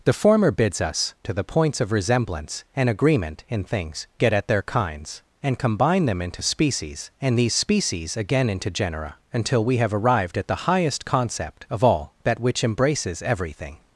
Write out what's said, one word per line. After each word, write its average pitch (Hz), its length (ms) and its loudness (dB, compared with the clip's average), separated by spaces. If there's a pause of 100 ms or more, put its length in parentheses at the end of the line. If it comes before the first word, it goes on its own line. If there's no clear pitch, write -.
The 131 100 4
former 208 360 6
bids 107 320 0
us, - 400 -4
to - 100 -8
the 92 120 -2
points 160 360 0
of 107 120 0
resemblance 101 720 0 (100)
and 127 160 2
agreement 104 580 0
in 107 140 -2
things, 85 460 -6 (100)
get 117 140 4
at 101 160 0
their 104 160 2
kinds, 78 580 -4 (220)
and 135 160 -2
combine 143 460 2
them 95 140 0
into 87 220 -6
species, - 800 -4
and 127 180 2
these 120 160 2
species 95 640 0
again 123 340 0
into 95 180 -4
genera, 80 500 -4 (140)
until 117 320 0
we 127 120 2
have 113 180 0
arrived 104 420 2
at 98 120 -4
the - 180 -4
highest 175 380 0
concept - 680 -4
of 123 140 0
all, 90 400 2
that 117 160 0
which 120 240 0
embraces 120 580 -2
everything. 82 560 -6 (180)